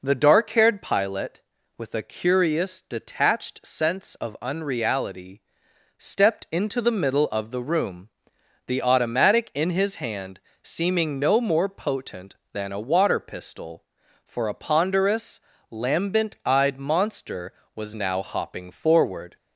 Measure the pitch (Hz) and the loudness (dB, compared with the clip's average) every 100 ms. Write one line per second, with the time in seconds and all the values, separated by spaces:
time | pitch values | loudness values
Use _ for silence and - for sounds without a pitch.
0 | 135 135 147 185 226 233 226 202 - 101 | 0 4 6 6 4 4 4 2 -2 0
1 | 98 95 113 - _ _ _ - 113 113 | 0 -4 -6 -10 _ _ _ -12 -6 -6
2 | - - 180 185 170 151 190 - _ 117 | -6 -4 2 2 2 0 -2 -6 _ -8
3 | - - 147 226 - - - - 160 185 | -8 2 2 2 -4 -10 -8 0 0 0
4 | - - 117 107 123 160 151 123 110 135 | -6 -6 -6 -6 -6 -4 -4 0 0 0
5 | 110 92 92 98 _ _ _ _ _ _ | -2 -8 -14 -18 _ _ _ _ _ _
6 | - - 202 - - 170 208 247 220 220 | -6 4 4 4 -4 -2 0 0 0 2
7 | 143 139 147 110 110 123 123 165 110 90 | 2 2 2 0 -2 -6 -2 -2 -2 -6
8 | 101 _ _ _ _ _ - 127 123 127 | -14 _ _ _ _ _ -4 -2 4 4
9 | 117 120 170 226 226 143 165 175 202 - | 4 4 4 2 -2 -4 -2 0 -2 -2
10 | 127 104 95 95 _ _ - - 170 180 | -6 -6 -8 -12 _ _ -6 -2 0 0
11 | 160 139 143 220 233 160 190 - - 135 | -2 0 2 2 2 0 0 -2 -4 -4
12 | - 92 98 - _ 101 98 98 117 170 | -6 -12 -14 -20 _ -8 -4 -6 0 2
13 | 196 127 - 92 - - 82 82 _ _ | 2 0 -4 -10 -10 -8 -12 -12 _ _
14 | _ _ _ - 110 101 - 156 190 190 | _ _ _ -4 -4 -4 0 0 2 2
15 | 196 220 - - _ _ _ 110 123 160 | 0 0 -4 -8 _ _ _ -4 0 0
16 | 196 214 220 - 131 135 139 131 139 160 | 0 0 -2 -4 2 4 2 0 -2 0
17 | 214 - - 95 87 _ _ - 107 107 | 0 -4 -6 -8 -8 _ _ -8 -8 -4
18 | 98 92 95 98 85 92 90 - 156 165 | -2 -2 -2 -4 -4 -8 -12 -2 4 4
19 | 127 90 87 - _ | 4 -2 -12 -18 _